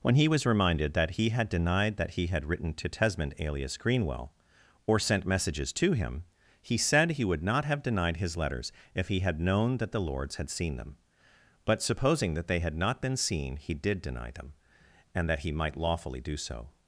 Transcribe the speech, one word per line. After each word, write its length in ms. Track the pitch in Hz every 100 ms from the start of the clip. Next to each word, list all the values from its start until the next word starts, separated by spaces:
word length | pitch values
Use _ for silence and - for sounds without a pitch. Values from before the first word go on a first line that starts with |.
When 140 | 120
he 120 | 127 156
was 200 | 156 123
reminded 480 | 107 92 80 76
that 160 | 87 80
he 200 | - 113
had 200 | 117 110
denied 480 | 87 85 92 107 98
that 140 | 85
he 160 | - 87
had 180 | 87
written 280 | 73 - 80
to 120 | 76 82
Tesmond 460 | - 110 85 73 -
alias 380 | 76 71 67 -
Greenwell, 540 | 110 127 85 62 - _ _ _ _ _ -
or 100 | 110
sent 300 | - 101 90
messages 460 | 95 - 73 67
to 180 | - 180
him, 320 | 139 65 69 - _ _ _
he 160 | - 117
said 340 | - 147 170
he 140 | 143
would 180 | 107 82
not 220 | 90 131
have 180 | 147 143
denied 340 | 131 104 85 80
his 200 | 90 82
letters 340 | 73 64 - - -
if 140 | - 92
he 100 | 95
had 220 | 92 78
known 360 | 90 98 117 127
that 140 | 113
the 100 | 110
lords 360 | 85 67 69 -
had 120 | 76
seen 280 | - 85 64
them; 180 | 55 67 _ _ _ _ _ _
but 160 | - 110
supposing 520 | - 117 135 160 92
that 120 | 78 85
they 140 | 87
had 160 | 82 78
not 240 | 98 131
been 160 | 131 131
seen 400 | - 85 69 69
he 160 | -
did 280 | 76 101 98
deny 300 | 76 60 60
them, 220 | - 71 - _ _ - _ _
and 160 | - 82
that 100 | 78
he 120 | 82
might 240 | 76 78
lawfully 460 | 76 82 85 - 64
do 160 | 69 73
so. 320 | - 60 57 _